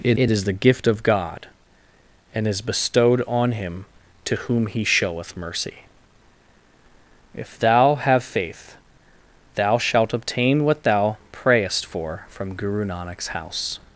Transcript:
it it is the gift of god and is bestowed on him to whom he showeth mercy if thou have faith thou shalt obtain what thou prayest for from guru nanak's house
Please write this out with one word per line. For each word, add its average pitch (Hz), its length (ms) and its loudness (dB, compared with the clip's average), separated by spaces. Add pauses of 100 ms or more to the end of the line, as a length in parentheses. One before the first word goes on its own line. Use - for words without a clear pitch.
it 117 160 2
it 120 140 2
is 101 140 2
the 98 80 0
gift 123 340 4
of 110 160 2
god 90 440 0 (880)
and 110 120 0
is 101 140 -2
bestowed 120 640 2
on 120 260 0
him 92 320 -8 (400)
to - 100 -2 (120)
whom 117 200 0
he 110 180 -4
showeth 85 520 -4
mercy - 480 -10 (1500)
if - 240 -14
thou 123 420 4
have 131 200 4
faith - 500 -8 (840)
thou 104 220 2
shalt 113 340 2
obtain 127 520 0
what 151 200 0
thou 107 320 2 (160)
prayest 113 540 0
for 82 360 -8 (100)
from 95 220 -10
guru 101 300 -4
nanak's 90 440 -8
house - 520 -8 (160)